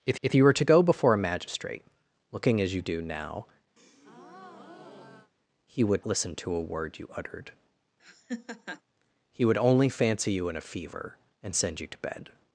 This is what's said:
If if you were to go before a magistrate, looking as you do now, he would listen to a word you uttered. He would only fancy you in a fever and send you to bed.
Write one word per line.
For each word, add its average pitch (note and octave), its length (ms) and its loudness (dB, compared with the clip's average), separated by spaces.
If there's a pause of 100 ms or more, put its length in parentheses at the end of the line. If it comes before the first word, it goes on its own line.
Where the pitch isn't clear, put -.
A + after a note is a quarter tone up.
If C3 160 0
if - 140 0
you C3+ 100 8
were C#3 100 8
to - 100 0
go D#3+ 180 8
before D#3 300 4
a G#2+ 60 6
magistrate, - 680 -4 (480)
looking A#2 280 2
as F#2+ 140 0
you F#2 60 0
do E2+ 220 -4
now, D#2 440 -8 (2250)
he - 160 -4
would G2+ 240 0
listen G2 300 -4
to - 180 -6
a E2+ 80 -2
word D#2+ 380 -6
you - 180 -14
uttered. - 340 -12 (1800)
He - 140 0
would A2 120 4
only B2+ 300 4
fancy A2 460 0
you F2+ 160 -2
in D#2+ 80 -6
a D2+ 40 -8
fever - 560 -12 (240)
and G2 140 -10
send E2 240 -2
you D#2 80 -10
to - 120 -16
bed. - 320 -10 (240)